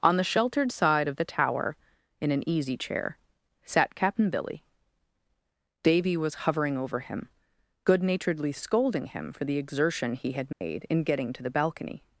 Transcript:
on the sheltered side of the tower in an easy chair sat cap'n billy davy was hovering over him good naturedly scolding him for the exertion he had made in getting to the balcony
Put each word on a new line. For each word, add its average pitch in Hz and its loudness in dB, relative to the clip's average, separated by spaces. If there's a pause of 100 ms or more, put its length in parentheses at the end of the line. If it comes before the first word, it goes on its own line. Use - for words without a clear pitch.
on 170 6
the 185 2
sheltered 247 2
side 151 2
of 139 -4
the 165 -2
tower 131 -2 (420)
in 147 0
an 143 0
easy 143 0
chair - -4 (460)
sat - 2
cap'n 196 2
billy - -4 (1200)
davy 175 4
was 156 -4
hovering 147 2
over 131 -4
him - -8 (540)
good 185 6
naturedly 175 0
scolding 220 0
him - -8
for - -6
the 143 -2
exertion 139 -2
he 127 -4
had 135 -6
made 82 -6
in 160 0
getting 135 -2
to - -10
the 123 -4
balcony - -2 (160)